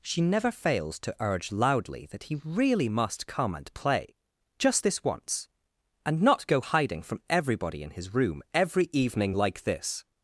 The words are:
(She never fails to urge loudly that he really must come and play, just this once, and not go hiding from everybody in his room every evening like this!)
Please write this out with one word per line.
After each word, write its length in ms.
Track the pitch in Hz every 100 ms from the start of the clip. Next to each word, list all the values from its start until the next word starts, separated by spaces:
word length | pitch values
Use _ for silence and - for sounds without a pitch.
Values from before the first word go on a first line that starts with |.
(She 200 | - -
never 300 | 170 208 233
fails 480 | - 170 117 78 -
to 160 | - -
urge 320 | 107 92 -
loudly 560 | 101 127 135 - 64 -
that 120 | -
he 180 | - 151
really 460 | 156 175 269 226 120
must 380 | 107 113 - -
come 280 | - 120
and 180 | 80 71
play, 420 | - 139 120 - _ _ _ _ _
just 260 | 269 -
this 200 | 208 -
once, 440 | 131 87 - - - _ _ _ _ _
and 160 | - 160
not 260 | 226 - -
go 140 | 143
hiding 440 | - 160 139 80
from 180 | - - _
everybody 540 | 175 139 110 85 78
in 80 | 76
his 220 | 87 90
room 280 | 117 120 71 -
every 340 | 160 180 185 175
evening 420 | 139 127 110 101
like 300 | 95 101 -
this!) 420 | - 82 - - - _